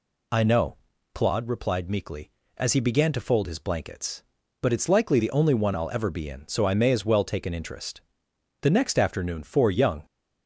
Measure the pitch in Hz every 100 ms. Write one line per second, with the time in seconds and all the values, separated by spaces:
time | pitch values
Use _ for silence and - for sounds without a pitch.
0 | _ _ _ 113 110 120 76 - _ _
1 | _ - 107 98 117 117 - 92 87 101
2 | - 76 73 _ _ - 127 139 120 120
3 | 156 131 - 117 90 78 - 82 - -
4 | - - _ _ _ _ 127 117 - 202
5 | 226 131 113 139 160 123 104 92 80 117
6 | 107 85 76 69 73 - 98 101 123 120
7 | 95 107 98 98 92 85 82 57 - -
8 | _ _ _ _ _ _ 143 202 269 -
9 | 98 - 87 82 76 147 113 95 127 78
10 | - _ _ _